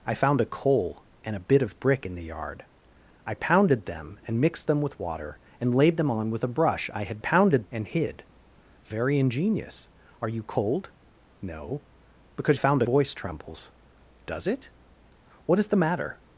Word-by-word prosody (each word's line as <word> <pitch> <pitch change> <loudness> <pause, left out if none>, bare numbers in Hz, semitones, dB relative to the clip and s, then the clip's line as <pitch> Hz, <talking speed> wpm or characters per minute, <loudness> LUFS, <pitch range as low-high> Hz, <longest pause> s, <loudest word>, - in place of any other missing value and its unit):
"I - - -1
found 140 +1 +3
a - - 0
coal 135 -1 0 0.2
and 110 -1 -5
a 95 -3 -10
bit 140 +7 +6
of 125 - -4
brick 135 -5 +1
in 90 - -9
the 85 - -10
yard. 80 -1 -10 0.6
I - - -6
pounded 165 - +4
them 80 +3 -11
and 115 +1 -2
mixed 160 +1 +3
them 150 -1 +2
with 145 -1 -4
water 75 -3 -7 0.2
and 125 0 +1
laid 155 +6 +6
them 160 -3 +2
on 110 -3 -2
with 115 +1 -5
a 125 -1 -1
brush 160 +5 +1
I 110 - -5
had 110 +1 -9
pounded 155 - +4
and 110 +1 -6
hid." - - -3 0.6
"Very 125 +7 0
ingenious! 145 - -1 0.3
Are 110 - -2
you 110 -1 -6
cold?" - - -2 0.5
"No." - - -9 0.5
"Because 150 -3 +2
found 135 -1 +3
voice 135 +4 +3
trembles." - - -10 0.6
"Does - - -6
it?" - - -3 0.8
"What 170 +4 +4
is 210 0 +2
the 195 -5 +4
matter?" 175 +3 -2
130 Hz, 175 wpm, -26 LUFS, 110-150 Hz, 0.8 s, bit